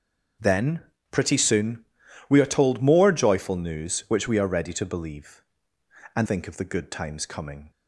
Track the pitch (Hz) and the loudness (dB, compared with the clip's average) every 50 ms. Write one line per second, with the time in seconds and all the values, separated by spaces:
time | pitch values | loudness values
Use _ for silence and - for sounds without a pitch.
0 | _ _ _ _ _ _ _ _ 104 104 95 95 117 147 165 165 - _ _ _ | _ _ _ _ _ _ _ _ 0 2 2 2 0 -2 -4 -6 -10 _ _ _
1 | _ _ - - 131 - 147 127 - - 113 104 107 113 117 - _ _ _ _ | _ _ -2 -2 0 2 0 0 2 2 2 2 0 -2 -8 -10 _ _ _ _
2 | _ - - - - _ 139 143 135 135 - - 139 131 127 - 135 139 156 175 | _ -20 -20 -20 -2 _ 4 4 4 4 2 2 2 2 2 2 4 4 6 6
3 | 190 208 175 143 127 107 95 95 - - 95 90 85 85 80 78 78 87 - - | 6 4 4 4 2 2 2 2 0 -4 -6 -4 -4 -6 -6 -6 -6 -6 -6 -8
4 | - _ 113 101 - 120 113 104 101 95 90 85 80 87 87 - 107 90 90 87 | -2 _ -2 -2 0 0 0 0 0 0 -2 -2 -4 -4 -6 -8 -6 -6 -6 -8
5 | 82 78 73 73 71 - - _ _ _ _ _ _ _ _ _ _ _ _ - | -8 -8 -12 -12 -16 -20 -20 _ _ _ _ _ _ _ _ _ _ _ _ -20
6 | - - _ 117 113 - 107 90 - - 85 - 95 85 - 87 - - - - | -20 -6 _ -2 -2 -2 -2 -4 -6 -10 -10 -10 -10 -6 -6 -6 -6 -8 -10 -10
7 | 87 76 76 76 - - - - 80 71 71 71 73 78 _ _ _ | -10 -10 -8 -10 -12 -10 -10 -12 -10 -10 -12 -16 -18 -20 _ _ _